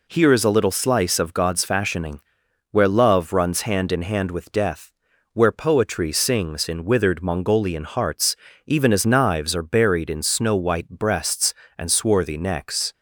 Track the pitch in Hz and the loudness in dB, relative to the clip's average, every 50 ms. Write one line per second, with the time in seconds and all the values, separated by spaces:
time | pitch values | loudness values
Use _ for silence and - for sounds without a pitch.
0 | _ _ - 165 160 147 131 113 107 107 104 110 98 95 - - - 127 127 113 | _ _ 0 4 6 6 6 6 4 4 4 4 2 2 -2 0 0 0 2 2
1 | 92 87 - - 87 82 - - 90 90 90 - - - 98 98 104 - - 90 | 2 0 0 -2 -2 -2 0 0 0 0 0 -2 -4 -2 -2 -2 -2 -4 -4 -6
2 | 82 78 73 71 _ _ _ _ _ _ _ _ _ _ - 104 101 98 98 113 | -6 -8 -10 -14 _ _ _ _ _ _ _ _ _ _ 2 4 4 4 4 4
3 | 123 117 98 92 85 - 95 92 87 90 87 - - 117 101 95 92 87 92 85 | 4 4 4 2 0 0 0 0 0 0 -2 -4 -4 -2 -2 -2 -2 -2 -4 -4
4 | 85 92 107 101 95 90 87 85 - - - 104 104 92 76 - - _ _ _ | -4 -4 -4 -4 -4 -4 -6 -8 -10 -6 -4 -4 -2 -2 -6 -8 -16 _ _ _
5 | _ _ _ _ _ _ _ 107 113 107 - - - 156 160 135 110 - - - | _ _ _ _ _ _ _ 2 2 2 2 0 -2 2 2 2 2 0 -2 -4
6 | 87 78 78 - - - 127 110 90 80 78 78 - - 82 82 82 92 123 120 | -4 -4 -2 -2 -2 0 0 -2 -2 -4 -6 -6 -6 -6 -6 -6 -2 0 0 2
7 | 101 95 87 80 90 90 87 90 87 101 107 110 104 92 82 78 78 - - 123 | 2 0 0 0 -2 -2 -2 -2 0 0 0 0 0 -2 -4 -6 -8 -8 -6 -4
8 | 113 80 73 - - - - _ - - - _ _ - 143 156 135 123 104 95 | -4 -4 -4 -2 -4 -4 -4 _ -16 -20 -20 _ _ -4 -2 2 4 4 4 4
9 | - 113 123 135 135 107 87 78 76 - - 87 82 82 - 113 113 104 90 85 | 2 2 2 2 2 2 0 -2 -4 -4 -6 -6 -6 -2 0 2 2 2 0 0
10 | 80 80 80 76 76 - - - 117 110 107 95 85 87 85 85 80 _ 90 - | -2 -6 -8 -4 -4 -4 -2 -2 0 0 0 0 0 -2 -4 -4 -6 _ -10 -4
11 | 107 107 101 82 - - - - - - - - - _ _ - 85 85 - - | -2 -2 -2 -2 -2 -6 -4 -2 -4 -4 -4 -8 -20 _ _ -10 -4 -2 -2 -2
12 | - 110 104 92 85 78 76 76 85 95 90 71 - - - - - - _ _ | 2 2 2 2 2 -2 -6 -6 -4 -4 -4 -6 -6 -8 -8 -6 -6 -6 _ _